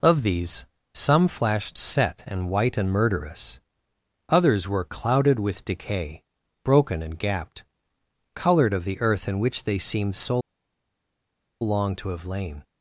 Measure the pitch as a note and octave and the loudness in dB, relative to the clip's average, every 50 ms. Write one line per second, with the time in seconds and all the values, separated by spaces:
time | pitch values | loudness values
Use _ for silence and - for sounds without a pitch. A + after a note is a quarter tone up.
0 | - D#3+ E3+ D3+ A2+ G#2 F2+ E2+ F2 E2+ - - - _ _ _ _ _ _ - | 6 4 4 4 2 0 0 0 -2 -4 -4 -6 -8 _ _ _ _ _ _ 0
1 | - - C#3+ E3 F3+ F3 - - A#2+ G#2+ G#2+ G#2 - - - - - - - C#3+ | 2 4 4 4 4 2 0 0 0 0 0 -2 -4 -4 -2 0 2 2 4 2
2 | B2 F2+ - - - - G2 F#2 F2+ F2+ F#2 G2+ A2+ B2+ - A2+ G2 F#2+ F#2+ G2+ | 2 0 -2 -10 -12 -8 -6 -4 -4 -2 0 0 0 0 0 0 -2 0 2 2
3 | A2+ A#2 G2+ D2+ C#2+ D2+ D#2+ - - - - - _ _ _ _ _ _ _ _ | 2 2 0 -2 -4 -8 -8 -8 -8 -8 -8 -12 _ _ _ _ _ _ _ _
4 | _ _ _ _ _ - D3+ F3+ F3 D#3 A2+ G2 E2+ F2+ G2+ F#2+ F2+ _ - - | _ _ _ _ _ 2 2 4 4 4 2 2 0 -2 -2 -4 -4 _ -10 -6
5 | - A2+ B2+ C#3 C3+ C#3 C3+ A#2 G2+ G2+ F#2 - - - F#2 - - - G#2 F#2+ | -2 0 0 2 4 2 2 2 0 -4 -4 -4 -6 -6 -6 -6 -6 -6 -4 -4
6 | E2 D2 D#2 - _ _ _ _ _ _ _ _ _ B2+ C3+ D3 C#3+ - F#2 D#2+ | -4 -6 -10 -16 _ _ _ _ _ _ _ _ _ 4 4 4 4 2 -4 -4
7 | D#2+ D#2+ E2+ - - G2+ G2 F2+ D#2+ _ _ - - _ _ _ _ _ _ _ | -4 -6 -6 -4 -2 -2 -2 -2 -4 _ _ -20 -20 _ _ _ _ _ _ _
8 | _ _ _ _ _ _ _ - - E3+ F3+ E3 C3 G#2+ G2 F#2 F2 G2 F#2+ - | _ _ _ _ _ _ _ -2 2 4 4 4 4 2 2 -2 -2 -4 -4 0
9 | A#2 A2+ G#2+ F#2+ - - G2 G2 A2 B2 - - - - G2+ F#2+ - - - A2 | 0 0 0 0 -2 -4 -2 0 -2 -2 -2 -2 -4 -2 -2 -2 -2 -2 0 0
10 | G2+ G2+ G2 - - - B2+ B2 - _ _ _ _ _ _ _ _ _ _ _ | -2 0 0 0 0 0 0 -4 -4 _ _ _ _ _ _ _ _ _ _ _
11 | _ _ _ _ _ _ _ _ _ _ _ _ A#2 G#2+ G#2 G2+ G2+ G2 F#2 - | _ _ _ _ _ _ _ _ _ _ _ _ -2 -2 0 0 0 -2 -4 -4
12 | - G2 F2+ E2+ E2+ F#2 F#2+ G2 G2 E2 D2 C#2+ - _ _ _ | -6 -8 -8 -6 -8 -8 -6 -6 -6 -8 -10 -12 -16 _ _ _